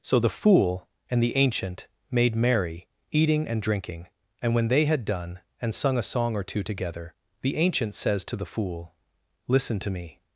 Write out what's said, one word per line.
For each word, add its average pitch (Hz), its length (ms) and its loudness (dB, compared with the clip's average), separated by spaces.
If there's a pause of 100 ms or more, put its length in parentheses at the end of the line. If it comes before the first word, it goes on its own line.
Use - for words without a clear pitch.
So - 180 2
the 110 100 2
Fool 98 580 2 (220)
and 120 120 2
the 120 160 0
ancient 117 500 0 (220)
made 120 260 2
merry, 107 520 0 (240)
eating 151 360 2
and 113 140 -2
drinking; 95 460 -4 (340)
and 117 140 0
when 117 120 2
they 139 180 4
had 147 200 0
done, 90 340 -4 (220)
and 113 140 -2
sung 135 220 2
a 113 60 0
song 117 320 0
or 101 80 -2
two 101 200 -4
together, 85 500 -6 (280)
the 139 140 -2
ancient 147 380 0
says 104 320 0
to - 100 -4
the 95 100 -4
Fool, 85 500 -6 (520)
"Listen 123 320 2
to 98 120 -4
me. 87 300 -8 (140)